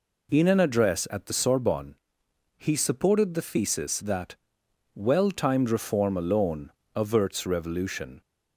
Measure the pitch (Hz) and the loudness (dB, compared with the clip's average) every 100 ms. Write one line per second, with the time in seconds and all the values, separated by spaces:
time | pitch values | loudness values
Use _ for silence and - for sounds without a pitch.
0 | _ _ _ 143 175 190 170 117 107 85 | _ _ _ 2 4 4 4 4 2 2
1 | - 101 - - 127 131 117 73 71 - | -4 -8 -6 -2 0 2 0 -2 -6 -18
2 | _ _ _ _ _ _ - 151 - 127 | _ _ _ _ _ _ -4 -2 -2 0
3 | 180 208 202 165 - - 101 - 73 - | 2 2 2 -2 -4 -4 -2 -4 -4 -6
4 | 104 92 90 - _ _ _ _ _ - | -4 -4 -6 -18 _ _ _ _ _ -4
5 | 104 156 202 - 139 131 123 110 - 104 | 0 2 2 0 0 2 2 0 0 0
6 | 101 92 87 107 92 76 71 _ _ 107 | 0 0 0 2 2 -2 -10 _ _ -6
7 | 104 113 98 - 92 87 82 87 95 - | 2 2 2 -2 -4 -4 -2 -4 -4 -6
8 | 65 65 _ _ _ | -10 -14 _ _ _